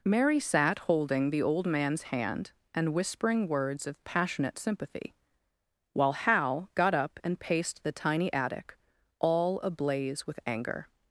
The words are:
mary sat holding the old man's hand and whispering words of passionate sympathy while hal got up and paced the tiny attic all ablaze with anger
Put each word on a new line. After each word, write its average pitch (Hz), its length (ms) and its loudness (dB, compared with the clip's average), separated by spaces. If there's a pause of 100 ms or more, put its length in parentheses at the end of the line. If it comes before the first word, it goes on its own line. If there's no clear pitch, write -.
mary 262 360 4
sat 156 400 2
holding 139 500 2
the 147 140 0
old 180 240 2
man's 147 360 0
hand - 480 -4 (220)
and 165 200 0
whispering 220 540 0
words 139 380 -2
of 143 180 -10
passionate 175 540 0
sympathy - 560 -6 (800)
while 139 200 4
hal 165 600 2
got 180 220 4
up 143 280 -2
and 175 160 -2
paced - 440 -2
the 156 80 -2
tiny 160 420 0
attic - 420 -4 (440)
all 170 420 2
ablaze 143 640 -2
with - 220 -8
anger 117 400 -4 (240)